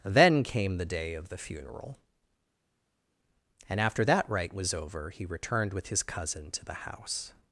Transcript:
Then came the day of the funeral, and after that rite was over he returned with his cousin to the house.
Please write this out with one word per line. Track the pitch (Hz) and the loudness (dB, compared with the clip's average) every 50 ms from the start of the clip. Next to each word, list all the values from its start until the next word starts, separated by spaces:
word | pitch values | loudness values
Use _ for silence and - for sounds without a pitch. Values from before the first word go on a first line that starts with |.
| - | -4
Then | 101 98 123 170 180 160 143 | 4 8 10 10 10 10 6
came | 123 - - 117 101 95 92 | 4 2 0 0 0 2 0
the | 90 90 | 0 0
day | 82 90 80 82 82 82 | -2 -2 -2 -2 -4 -4
of | 80 87 92 | -6 -6 -8
the | 92 | -10
funeral, | 87 - - 80 76 69 - - - - - 139 - _ _ _ _ _ _ _ _ _ _ _ _ _ _ _ _ _ _ _ _ _ _ _ _ _ _ _ _ _ _ _ _ - - | -10 -8 -8 -8 -10 -8 -10 -10 -10 -10 -12 -12 -14 _ _ _ _ _ _ _ _ _ _ _ _ _ _ _ _ _ _ _ _ _ _ _ _ _ _ _ _ _ _ _ _ -8 -4
and | 98 104 | -2 0
after | 110 110 - - 110 | 0 2 2 2 4
that | 120 165 196 - | 4 4 4 2
rite | - 107 95 87 85 - | 0 -2 -2 -2 -2 -4
was | 95 92 90 - | -4 -4 -2 -2
over | 82 78 76 - 78 76 95 | -4 -6 -6 -8 -8 -8 -8
he | - - 95 | -8 -10 -8
returned | 87 85 82 - - 123 113 107 101 | -6 -6 -6 -4 -2 0 0 0 0
with | 95 95 - - | -2 -4 -6 -2
his | 110 92 | -2 -2
cousin | - - - 101 82 80 - 80 76 78 | -2 -2 -6 -6 -4 -6 -6 -8 -8 -8
to | - - - | -10 -8 -8
the | - 82 - - - | -10 -10 -8 -10 -10
house. | - - - - - - - - - - _ _ | -10 -10 -10 -8 -8 -8 -8 -12 -18 -20 _ _